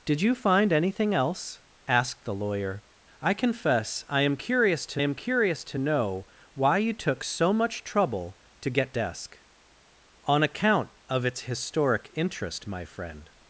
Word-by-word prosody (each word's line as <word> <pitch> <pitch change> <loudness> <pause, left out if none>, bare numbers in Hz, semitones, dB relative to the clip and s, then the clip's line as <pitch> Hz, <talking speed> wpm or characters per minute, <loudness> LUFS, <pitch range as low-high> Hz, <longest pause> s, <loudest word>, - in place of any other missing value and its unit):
"Did 150 +1 0
you 225 +5 +4
find 205 -5 +4
anything 195 +6 +2
else?" 180 -1 -2 0.3
asked 120 -1 +2
the 110 - -4
lawyer. 100 0 -4 0.4
"I 195 - +2
confess 230 - 0
I 140 -1 +2
am 140 0 +3
curious 200 - +2
to 140 - -3
am 145 0 +2
curious 225 - +1
to 140 - -6
know 115 -10 -1 0.3
why 140 +6 +4
you 225 +2 +1
took 145 - -2
so 170 +4 +2
much 225 +1 0
trouble 100 - -1 0.2
to 135 - -3
get 130 0 0
desk." 115 -4 -5 0.8
"On 145 +1 +4
account 190 +6 +3 0.2
of 130 -1 -1
its 125 0 -2
historic 125 -1 -1
interest, 165 -7 -4
my 90 -3 -7
friend. 80 -3 -13
145 Hz, 155 wpm, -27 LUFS, 120-195 Hz, 0.8 s, you